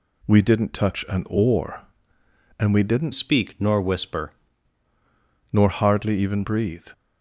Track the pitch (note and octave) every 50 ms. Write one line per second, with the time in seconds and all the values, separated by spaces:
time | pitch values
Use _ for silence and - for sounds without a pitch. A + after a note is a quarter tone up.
0 | _ _ _ _ - - G#2 G#2 G2 A#2 A2+ G#2+ A2+ - - - G#2+ G2 - -
1 | - - G2+ F#2 - - - G2+ G#2 B2 A#2 F2 - - - - - _ _ _
2 | _ _ _ _ _ _ _ _ _ _ _ - A2 G#2 G2+ G#2 G2+ G#2 A2+ B2+
3 | D#3+ D#3 - - - - D#3 B2+ G2 - - _ G2+ G#2 G#2 G#2 F#2 F#2 F#2 E2+
4 | - - - E2 D2+ D2+ _ _ _ _ _ _ _ _ _ _ _ _ _ _
5 | _ _ _ _ _ _ _ _ _ _ - G#2+ G2+ G2 - - G#2+ G2+ G2+ G#2
6 | - A2 G#2+ F#2+ G2 F#2+ G#2 G2+ G2 A2 A2 A2 A#2 F#2 D#2+ F2 _ - - _
7 | _ _ _ _